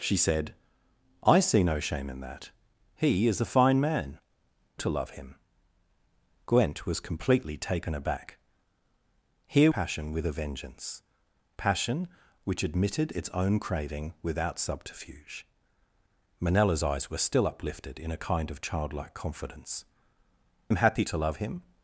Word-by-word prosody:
she - - +1
said 80 -1 +2 0.7
"I 180 - +9
see 175 - +5
no 80 -4 +2
shame 70 -2 -3
in 65 0 -10
that! 65 -1 -11 0.5
He 105 +6 +3
is 110 - +2
a 120 - -2
fine 135 +1 +7
man 135 - -1 0.6
to - - 0
love - - -3
him!" 70 -1 -15 1.1
Gwent 120 -11 +3
was - - -1
completely 80 - +1
taken 85 +1 -3
aback. 70 - -5 1.1
Here 150 +2 +7
passion 75 - -1
with 80 +2 -3
a 85 - 0
vengeance! 75 -3 -7 0.5
passion 120 - 0 0.4
which 95 -2 -2
admitted 100 - 0
its - - -5
own 95 +3 +1
craving 75 -3 -5
without 80 -2 -2
subterfuge. 75 +2 -7 0.9
Manella's 90 -1 +3
eyes 70 -2 -2
were - - +1
still - - +3
uplifted - - -7
in 80 0 -6
a 80 - -8
kind 80 -4 -1
of 75 - -10
childlike 75 -1 -5
confidence. - - -8 0.8
"am - - +3
happy - - +4
to - - -3
love 80 -1 -1
him!" 115 - -6
85 Hz, 135 wpm, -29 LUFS, 75-105 Hz, 1.1 s, I